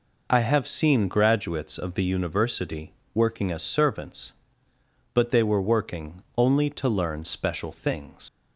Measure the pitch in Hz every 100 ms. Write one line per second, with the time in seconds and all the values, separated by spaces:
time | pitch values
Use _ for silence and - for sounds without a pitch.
0 | _ _ _ 123 113 147 123 - 156 131
1 | 95 104 107 113 90 82 76 - 92 90
2 | 92 92 90 95 117 - 90 80 78 _
3 | _ 110 113 - 98 82 - - 151 107
4 | 76 - - _ _ _ _ _ _ _
5 | _ - 117 123 107 104 95 113 - 85
6 | 78 87 _ - 123 143 147 - 131 101
7 | 85 78 80 - 92 82 82 - 147 80
8 | 71 - - _ _